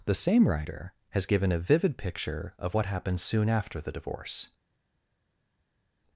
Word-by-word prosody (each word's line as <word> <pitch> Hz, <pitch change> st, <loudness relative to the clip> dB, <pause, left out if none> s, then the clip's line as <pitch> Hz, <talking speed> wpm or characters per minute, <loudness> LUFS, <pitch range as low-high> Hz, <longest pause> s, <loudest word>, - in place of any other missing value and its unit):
The 100 Hz, -, +2 dB
same 215 Hz, -, +6 dB
writer 75 Hz, 0 st, -4 dB, 0.2 s
has 95 Hz, -1 st, +1 dB
given 100 Hz, -2 st, +2 dB
a 85 Hz, -, 0 dB
vivid 150 Hz, -, +3 dB
picture 90 Hz, -7 st, -6 dB
of 90 Hz, +3 st, -5 dB
what 110 Hz, -1 st, +1 dB
happened 95 Hz, -2 st, -3 dB
soon 110 Hz, +4 st, +3 dB
after 110 Hz, -8 st, -2 dB
the -, -, -8 dB
divorce. -, -, -6 dB
100 Hz, 145 wpm, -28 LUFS, 90-110 Hz, 0.2 s, same